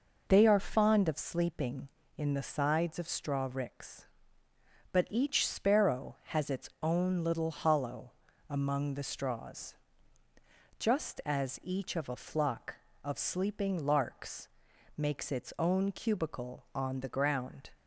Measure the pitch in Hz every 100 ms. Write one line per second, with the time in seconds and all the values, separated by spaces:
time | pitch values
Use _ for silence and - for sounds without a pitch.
0 | _ _ _ 196 220 202 - 226 214 214
1 | 175 147 - 170 170 - 127 139 139 _
2 | _ - 147 139 - - 143 156 170 -
3 | 160 - - 139 135 131 123 _ - -
4 | - _ - _ _ _ _ - - 180
5 | 175 226 277 - - - 196 208 190 127
6 | 135 - - 156 147 135 - _ 160 170
7 | 180 180 165 165 160 - 160 156 120 120
8 | 117 _ _ _ - 143 139 139 143 139
9 | 139 - 135 117 131 - - - _ _
10 | - _ _ - _ - _ _ 214 285
11 | - - - 143 135 - 180 185 185 175
12 | 139 123 - 156 147 117 - - _ _
13 | 143 139 - 180 196 - 196 180 143 147
14 | 123 - - - - _ _ _ - -
15 | 147 143 - 131 - - 165 190 196 -
16 | - 202 - - 123 123 _ 131 131 131
17 | 127 131 143 139 127 143 - -